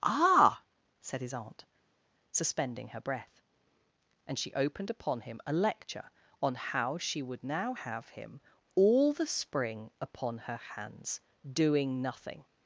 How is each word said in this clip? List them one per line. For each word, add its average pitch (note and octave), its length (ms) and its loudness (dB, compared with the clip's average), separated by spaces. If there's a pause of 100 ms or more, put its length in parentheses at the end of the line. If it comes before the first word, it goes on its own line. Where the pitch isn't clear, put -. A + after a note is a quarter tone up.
"Ah!" C#4 600 6 (360)
said - 220 -8
his B2+ 120 -6
aunt, A2 320 -12 (680)
suspending A#2+ 580 -2
her A2+ 100 -8
breath. - 420 -6 (840)
And C#3 100 -4
she - 160 -6
opened D3 340 0
upon C3+ 340 -4
him A2+ 260 -12
a D3 60 -2
lecture - 580 -2 (320)
on C3+ 140 0
how C3 420 -2
she - 240 -4
would B2 220 -6
now F3+ 280 -2
have A#2 380 -8
him A2 300 -14 (340)
all B3 380 8
the D4+ 140 -2
spring A2+ 640 -4 (100)
upon A#2 380 -6
her A#2 220 -8
hands - 600 -10 (320)
doing C#3+ 480 4
nothing. C3 460 -6 (200)